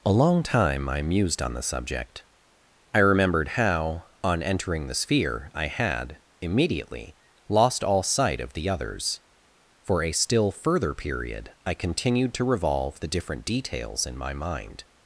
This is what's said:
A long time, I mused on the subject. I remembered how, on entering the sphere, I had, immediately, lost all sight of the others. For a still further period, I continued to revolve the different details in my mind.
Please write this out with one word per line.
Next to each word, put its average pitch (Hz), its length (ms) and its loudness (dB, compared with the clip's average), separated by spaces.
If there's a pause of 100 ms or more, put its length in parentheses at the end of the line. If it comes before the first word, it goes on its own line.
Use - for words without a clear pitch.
A 104 80 2
long 160 300 6
time, 69 480 2
I 71 140 -2
mused 87 400 2
on 62 100 -4
the 58 80 -6
subject. 62 600 -6 (680)
I 110 80 4
remembered 95 500 6
how, 82 560 0 (180)
on 87 180 2
entering 85 460 -2
the 65 80 -6
sphere, 76 580 0
I 76 140 -4
had, 73 500 -4 (240)
immediately, 90 760 -2 (320)
lost 113 360 4
all 98 180 4
sight 92 400 0
of 62 120 -10
the 80 140 -4
others. 58 520 -4 (640)
For 87 180 2
a 80 100 0
still 107 380 2
further 139 460 -2
period, 58 560 -6 (160)
I 87 80 -2
continued 123 600 0
to - 80 -2
revolve 78 560 0
the 82 80 -6
different 80 380 -4
details 62 640 -4
in 64 100 -10
my 67 160 -6
mind. 69 520 -8 (200)